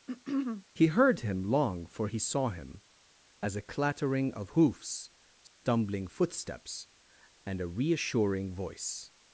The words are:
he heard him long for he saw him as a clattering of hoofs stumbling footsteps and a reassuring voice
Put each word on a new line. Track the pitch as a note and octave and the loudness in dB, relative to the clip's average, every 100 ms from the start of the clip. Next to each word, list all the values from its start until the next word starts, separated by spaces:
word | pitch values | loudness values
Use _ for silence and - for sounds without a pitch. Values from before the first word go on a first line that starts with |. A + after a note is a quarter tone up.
| - B3 - C#4 B3+ G#3+ - - | -10 -12 -2 -2 -2 -6 -10 4
he | D#3+ | 4
heard | E3 C4 G3 | 8 6 4
him | A2 F#2+ | 0 -2
long | F#2+ C3+ B2+ F2 F2 | 2 2 2 0 -8
for | - | -4
he | G#2 G#2+ | -4 -2
saw | - C#3+ B2+ | -2 0 -2
him | F2 C2 C2+ _ _ _ _ _ _ | -4 -12 -16 _ _ _ _ _ _
as | - | -6
a | G2+ | -6
clattering | - - C#3+ C#3+ C#3 C3+ C3+ | -8 -2 -2 0 0 2 0
of | A2 G2+ D#3+ | -4 -2 4
hoofs | D3+ - - - - _ _ _ | 4 4 -10 -12 -12 _ _ _
stumbling | - _ - A#2 G#2 G2 | -20 _ 0 2 2 -2
footsteps | F#2 - E3+ - - C2 - - - _ _ - - _ | -6 -2 -2 -2 -8 -10 -12 -14 -14 _ _ -20 -20 _
and | - F#2+ | -6 -4
a | F2+ | -4
reassuring | F2+ D3+ D#3+ - B2 G#2 F#2+ G2 | -2 0 0 0 2 2 2 -2
voice | F2+ F2+ - - - - _ - | -4 -8 -6 -10 -10 -14 _ -20